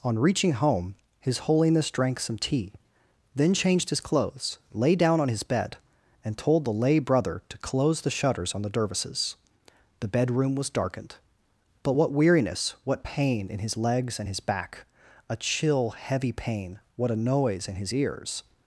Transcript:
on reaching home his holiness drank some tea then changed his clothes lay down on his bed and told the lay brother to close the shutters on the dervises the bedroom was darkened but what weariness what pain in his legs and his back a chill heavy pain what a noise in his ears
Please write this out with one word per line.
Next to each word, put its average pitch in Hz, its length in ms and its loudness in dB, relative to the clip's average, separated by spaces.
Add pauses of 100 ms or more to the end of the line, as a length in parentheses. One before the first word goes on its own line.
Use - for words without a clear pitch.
on 117 140 0
reaching 180 360 2
home 104 420 0 (240)
his 123 200 -2
holiness 160 520 2
drank 127 280 0
some 113 200 -6
tea 107 340 -4 (640)
then 151 180 4
changed 185 380 2
his 147 100 -2
clothes - 560 -2 (140)
lay 127 240 2
down 165 260 4
on 143 60 2
his 113 160 -4
bed - 340 -2 (480)
and 107 100 -4
told 151 300 2
the 117 80 0
lay 123 240 2
brother 113 520 0
to - 100 -16
close 147 420 0
the - 80 -2
shutters 113 460 -2
on 104 80 -6
the 104 80 -4
dervises - 640 -4 (640)
the 113 80 -4
bedroom 123 480 2
was 135 160 -4
darkened - 460 -4 (680)
but 139 100 2
what 143 180 4
weariness 147 640 4 (100)
what 131 200 -2
pain 120 480 -2
in 101 100 -6
his 110 160 -4
legs 117 420 0
and 101 120 -6
his 92 120 -6
back - 460 -6 (420)
a 113 80 -2
chill 135 560 0
heavy 131 400 -2
pain 101 480 -6 (160)
what 120 140 0
a 110 140 0
noise 123 440 2
in 98 80 -8
his 98 160 -4
ears 120 520 -4 (220)